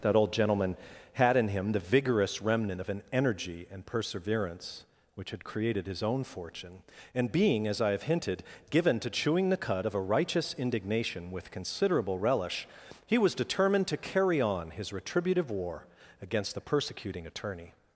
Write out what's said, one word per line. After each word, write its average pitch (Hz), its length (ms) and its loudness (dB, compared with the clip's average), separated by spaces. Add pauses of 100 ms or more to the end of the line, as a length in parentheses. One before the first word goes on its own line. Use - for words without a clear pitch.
That 104 140 2
old 107 180 4
gentleman 101 440 2 (360)
had 127 240 6
in 113 120 4
him 98 220 0
the 107 80 0
vigorous 107 640 2
remnant 104 400 0
of 95 80 -6
an 101 220 -6
energy 98 600 -2
and 95 140 -12
perseverance 104 1000 -4 (280)
which - 180 -10
had 101 120 -10
created 107 440 -2
his 92 140 -6
own 123 220 0
fortune; 90 600 -12 (300)
and 123 200 0
being, 147 340 4
as 104 140 0
I 107 100 4
have 101 120 0
hinted, 139 400 -2 (260)
given 151 320 4
to 123 80 -4
chewing 180 400 2
the 185 80 4
cud 95 280 0
of 104 80 0
a 101 80 0
righteous 127 540 0
indignation 110 760 -2
with 92 200 -8
considerable 101 680 0
relish, 98 480 0 (400)
he 226 120 4
was 208 180 4
determined 196 520 2
to 151 100 -2
carry 185 420 2
on 92 320 2
his 95 220 -8
retributive 175 580 0
war 87 340 -4 (360)
against 101 340 -2
the - 60 -6
persecuting 95 680 -4
attorney. 85 460 -8 (220)